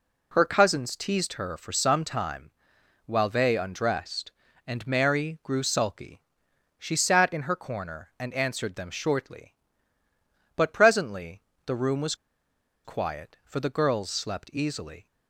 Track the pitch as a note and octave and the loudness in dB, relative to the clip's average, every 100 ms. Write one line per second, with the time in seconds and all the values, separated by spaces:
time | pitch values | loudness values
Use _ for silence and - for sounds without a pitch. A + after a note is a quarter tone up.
0 | _ _ _ - E3 - G3+ D3+ B2 - | _ _ _ 2 2 6 6 6 -4 -8
1 | - G3 F3 - F#2 D#2+ - - C3+ D3 | -2 -2 -2 -6 -6 -8 -6 0 2 2
2 | D#3+ C3 E2 C#2 C#2+ _ _ _ _ _ | 0 -4 -4 -6 -14 _ _ _ _ _
3 | - A2 G#2 A#2 B2+ A2+ F#2+ F#2 A#2 F#2 | -2 0 2 2 2 2 -2 0 0 0
4 | - - - _ _ _ - A#2+ G#2+ C3 | -4 -10 -10 _ _ _ -8 -8 -2 2
5 | C#3 C#3+ D#3 D#3+ - C3+ C3+ - G#2+ - | 2 2 -2 -8 -2 -2 0 0 0 -2
6 | - - _ _ _ _ _ _ - D#3+ | -18 -18 _ _ _ _ _ _ -4 -2
7 | - F3+ F#3 D#3+ C#3 F3+ - A2 F2+ D#2+ | 4 6 6 0 -4 -6 -4 -6 -6 -10
8 | - _ B2 C3 C3+ A#2 A2 F#2 F2+ - | -14 _ -6 -2 -2 -2 -6 -6 -10 -4
9 | D#3+ C#3 - - - _ _ _ _ _ | 0 0 -2 -18 -18 _ _ _ _ _
10 | _ _ _ _ _ - D#3+ - A3 G#3+ | _ _ _ _ _ -2 -2 8 6 8
11 | C#3 G2 E2 F#2 _ _ - B2 C3 C#3 | -4 -8 -10 -14 _ _ -6 -2 0 0
12 | D3+ - _ _ _ _ _ _ - - | -2 -6 _ _ _ _ _ _ -10 -4
13 | F2 D2+ - _ _ C#3+ C#3 - D3+ A2+ | -4 -4 -12 _ _ -6 -4 0 2 0
14 | F#2 - - F#2+ - - D3 C#3+ D#2 D#2+ | -2 -6 -4 -8 -6 -4 -4 -4 -12 -16
15 | _ _ | _ _